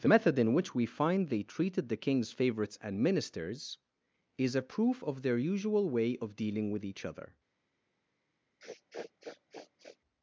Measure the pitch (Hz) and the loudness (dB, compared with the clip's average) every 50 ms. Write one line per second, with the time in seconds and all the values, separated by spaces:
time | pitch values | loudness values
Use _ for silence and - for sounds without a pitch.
0 | - 139 185 220 - 180 143 131 117 113 120 170 180 - - 127 117 117 - - | 8 6 6 8 6 4 4 6 4 6 4 2 0 0 0 0 -2 -2 0 0
1 | 147 165 185 196 190 143 127 104 104 - - - 170 190 185 185 147 117 113 104 | 2 2 2 2 0 0 0 -2 -2 -4 -2 -2 -2 0 0 -4 -2 -2 -4 -2
2 | - 143 135 131 113 - - - 127 127 113 110 107 101 - - - 107 98 101 | 0 0 2 2 0 -2 -2 0 0 0 2 0 -4 -4 -4 -10 -8 -6 -2 2
3 | 120 175 196 156 - - - 95 80 85 113 147 - - - _ _ _ _ _ | 2 2 2 0 -2 -4 -8 -6 -6 -6 -8 -8 -10 -14 -16 _ _ _ _ _
4 | _ _ _ _ _ _ _ - 131 127 123 135 131 - - - 220 247 254 - | _ _ _ _ _ _ _ -2 -2 0 0 -2 -4 -2 -2 0 0 0 0 -2
5 | - 151 135 135 127 131 120 120 127 165 202 196 196 214 214 208 202 170 123 117 | -4 -6 -6 -2 0 0 2 2 2 0 0 0 0 0 0 0 0 2 2 2
6 | 113 120 123 - 117 107 101 - 110 107 101 107 107 104 104 104 101 98 98 - | 2 2 0 -2 -6 -8 -4 -4 -4 -2 0 -2 -2 -2 -2 -4 -6 -8 -10 -8
7 | - 87 73 78 - - _ _ _ _ _ _ _ _ _ _ _ _ _ _ | -10 -10 -10 -10 -16 -18 _ _ _ _ _ _ _ _ _ _ _ _ _ _
8 | _ _ _ _ _ _ _ _ _ _ _ _ - - - - _ _ - 466 | _ _ _ _ _ _ _ _ _ _ _ _ -16 -16 -16 -16 _ _ -12 -12
9 | - - _ _ - - - _ _ _ - - - _ _ _ - 50 50 _ | -12 -12 _ _ -16 -16 -16 _ _ _ -18 -18 -18 _ _ _ -20 -20 -20 _
10 | _ _ _ _ | _ _ _ _